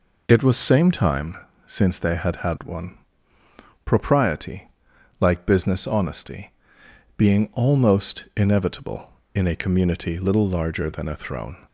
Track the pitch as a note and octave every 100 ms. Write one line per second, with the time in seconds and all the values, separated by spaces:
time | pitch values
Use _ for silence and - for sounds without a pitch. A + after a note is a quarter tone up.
0 | _ _ - A#2 B2+ B2 - C3+ F3+ -
1 | F2+ C#2 D#2 F2+ - _ - - F#2+ -
2 | E2+ E2 F2+ - F2 D#2+ E2 E2+ F2 -
3 | _ _ _ _ _ - _ _ - A#2
4 | - C#3+ A2 D2+ - - - _ _ _
5 | _ _ F2+ F2 - G2 G2 F2+ - G#2+
6 | E2+ - - - - _ _ _ - -
7 | _ - G#2 G2+ G#2+ - B2 C#3+ A#2 G2
8 | - - - - G2+ G2+ F#2 - - A1
9 | - _ _ G2 F2+ E2+ F#2+ F#2 F2+ F2
10 | F2 E2+ F#2+ G#2 G2+ F2 E2 D#2+ D#2 D#2
11 | D#2 D2+ - C2 A1 D#2 _